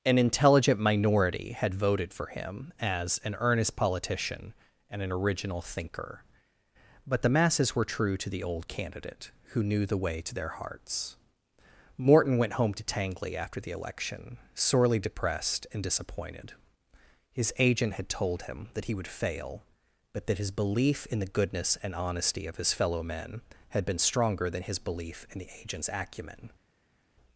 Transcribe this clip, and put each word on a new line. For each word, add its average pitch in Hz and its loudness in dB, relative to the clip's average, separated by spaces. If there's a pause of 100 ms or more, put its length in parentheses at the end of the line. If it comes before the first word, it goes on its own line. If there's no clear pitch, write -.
An 127 6
intelligent 127 6
minority 104 4
had 104 -2
voted 98 2
for - -8
him 120 -10
as 90 -2
an 107 -4
earnest 117 2
politician 92 -2 (340)
and 104 -6
an 92 -2
original 92 -2
thinker; - -10 (800)
but 131 0
the 120 4
masses 151 4
were 117 4
true 98 0
to - -4
the 92 -4
old 85 -4
candidate, - -8 (180)
who 120 0
knew 104 2
the 98 0
way 82 -2
to - -8
their 80 -4
hearts. - -8 (800)
Morton 135 8
went 113 2
home 110 2
to - -8
Tangley 92 -4
after 85 -6
the - -8
election, 87 -8 (160)
sorely 123 4
depressed - -2
and 104 -4
disappointed. - -6 (760)
His 120 -2
agent 120 4
had - -8
told 90 -2
him 73 -10
that - -6
he 117 -2
would 92 -8
fail; 78 -6 (500)
but - -6
that 95 0
his 101 -2
belief 110 2
in 113 -2
the 98 0
goodness 98 0
and 98 -6
honesty 87 -2
of 82 -10
his - 0
fellow 85 0
men 82 -8 (280)
had 98 0
been 90 -2
stronger 104 2
than 92 -6
his 101 -4
belief 85 -6
in - -12
the 92 -8 (120)
agent's - -8
acumen. 98 -8 (880)